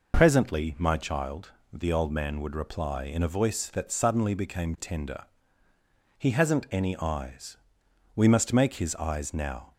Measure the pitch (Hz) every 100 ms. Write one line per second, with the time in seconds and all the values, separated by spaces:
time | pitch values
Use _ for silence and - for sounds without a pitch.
0 | _ - 165 139 110 78 80 76 85 78
1 | - 76 67 71 - _ _ 82 87 82
2 | 80 76 73 73 73 73 76 - 78 69
3 | 69 80 85 95 110 - - 98 - -
4 | 117 113 104 98 98 - 82 82 - 82
5 | 69 - - _ _ _ _ _ _ _
6 | _ _ 139 120 160 147 - 95 95 92
7 | 80 76 65 65 - - _ _ _ _
8 | _ - 110 113 - 120 135 - 82 -
9 | 78 76 71 78 73 64 -